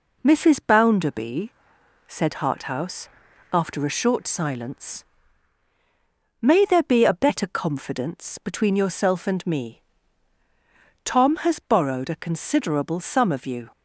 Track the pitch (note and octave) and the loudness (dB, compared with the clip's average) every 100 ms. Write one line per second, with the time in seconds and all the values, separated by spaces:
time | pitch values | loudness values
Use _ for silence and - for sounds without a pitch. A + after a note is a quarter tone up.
0 | _ _ B3+ D#4 E4+ D4 - G#3+ A3+ G#3 | _ _ 2 6 6 4 4 4 6 4
1 | D#3 - A2+ C3 G#3+ _ _ _ _ _ | 0 -4 -6 -6 -6 _ _ _ _ _
2 | _ - D#3 - C#3 - - C3 F3+ - | _ -4 -4 -2 -4 -4 -6 -6 -6 -10
3 | - _ _ _ _ F3 D#3+ D3 C#3+ - | -18 _ _ _ _ -2 -2 -4 -4 0
4 | A#3+ B3 - - D3+ B2+ A#2+ - - - | 0 0 -4 -4 -4 -4 -8 -12 -16 -18
5 | _ _ _ _ _ _ _ _ _ _ | _ _ _ _ _ _ _ _ _ _
6 | _ _ _ _ A#3 F4 G4+ F4+ - A#3+ | _ _ _ _ 4 4 4 2 4 4
7 | A3+ F3 C#4 - G3 - E3 C#3+ - C3+ | 4 4 0 0 -6 -4 -4 -4 -6 -4
8 | C3 - - - - - G#3 G3 G3 - | -4 -6 -16 -12 -10 -2 0 2 0 0
9 | F#3+ F3+ - F#3+ F3 D3+ A#2 A2+ _ _ | 0 0 -2 -4 -2 -4 -6 -12 _ _
10 | _ _ _ _ _ _ _ _ _ _ | _ _ _ _ _ _ _ _ _ _
11 | - B3+ C4+ D#4+ E4+ D#4+ _ G3+ C#3 C3 | -2 2 2 2 -2 -4 _ 0 2 -4
12 | C3 D#3+ E3+ E3 - D4 - D3 C#3+ E3+ | -6 -8 -6 -8 -2 -2 0 -2 -2 -6
13 | - C4+ A3+ C3+ C3+ B2 A2+ _ | -2 0 0 0 -4 -8 -10 _